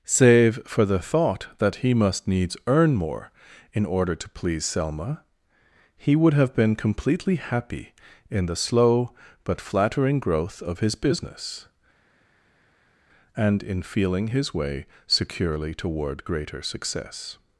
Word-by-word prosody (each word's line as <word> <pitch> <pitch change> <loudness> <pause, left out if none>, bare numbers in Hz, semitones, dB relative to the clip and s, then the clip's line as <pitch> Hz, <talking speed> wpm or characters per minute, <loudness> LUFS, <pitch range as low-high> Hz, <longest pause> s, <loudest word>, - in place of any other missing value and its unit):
Save 120 -4 +7
for 115 - +2
the 100 -2 +1
thought 160 - 0
that 100 -2 +1
he 125 -1 +2
must 100 -4 +1
needs 95 -2 -1
earn 150 +3 +5
more 85 -8 -5 0.4
in 105 - 0
order 90 -3 -1
to - - -11
please 80 -3 -4
Selma, 80 - -4 0.7
he 145 - +2
would 165 +1 +6
have 135 -3 +3
been 110 -2 +3
completely 140 - 0
happy 120 -5 -6 0.4
in 90 -3 -2
the 85 - -4
slow 120 +3 +3 0.3
but - - -4
flattering 140 0 +1
growth 85 -8 -2
of 85 +1 -7
his 110 -1 0
business, - - -4 1.7
and 105 -3 +1
in 95 -3 -5
feeling 95 0 -1
his 135 +4 -2
way 70 -4 -5 0.2
securely 75 -1 0
toward 75 -6 -6
greater 75 -4 -7
success. - - -7
105 Hz, 135 wpm, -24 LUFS, 85-125 Hz, 1.7 s, Save